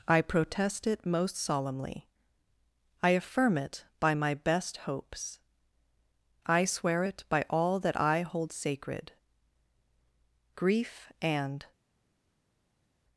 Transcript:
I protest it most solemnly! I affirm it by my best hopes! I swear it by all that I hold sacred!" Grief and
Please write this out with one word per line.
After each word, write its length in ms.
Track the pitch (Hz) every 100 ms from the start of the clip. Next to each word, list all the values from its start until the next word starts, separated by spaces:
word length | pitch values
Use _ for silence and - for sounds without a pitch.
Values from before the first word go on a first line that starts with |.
| -
I 140 | 165
protest 640 | 160 170 160 - 196 - 226
it 180 | 214
most 320 | 180 170 185 -
solemnly! 720 | - 143 135 135 131 - _ _ _ _ _ _ _ _ _ _
I 80 | 180
affirm 480 | 180 - - 254 156
it 260 | 143 - - _
by 160 | 156
my 200 | 151 147
best 440 | 147 165 170 - -
hopes! 640 | - 139 - - - - _ _ _ _ _ _ _ _ _ _ -
I 180 | 170
swear 400 | 185 - 175 170
it 220 | 190 - -
by 140 | 156 -
all 300 | 160 170 190
that 200 | 180 -
I 220 | 151 160
hold 300 | 170 170 160
sacred!" 600 | - 151 139 - 131 - _ _ _ _ _ _ _ _ _ _ _ _ _ _ -
Grief 560 | 180 220 240 - - -
and 440 | 165 147 139 139 - _ _ _ _ _ _ _ _ _ _ _ _ _ _